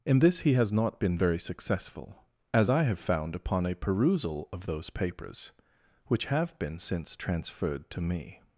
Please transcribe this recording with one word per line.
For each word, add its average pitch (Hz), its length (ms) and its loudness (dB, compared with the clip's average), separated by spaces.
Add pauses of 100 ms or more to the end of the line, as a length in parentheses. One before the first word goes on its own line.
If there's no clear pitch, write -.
In 135 140 6
this 170 220 4
he 147 120 4
has 117 180 4
not 110 280 0
been 90 180 2
very 85 240 2
successful, - 840 -6 (280)
as 110 180 4
I 147 140 4
have 110 160 2
found 82 360 -2
upon 90 300 0
a 90 100 0
perusal 98 800 0
of 87 140 -8
those 80 260 -4
papers, - 640 -6 (540)
which - 200 0
have 160 320 -2
been 80 200 -6
since - 380 -6
transferred 82 760 -4
to - 100 -6
me. 85 400 -4 (180)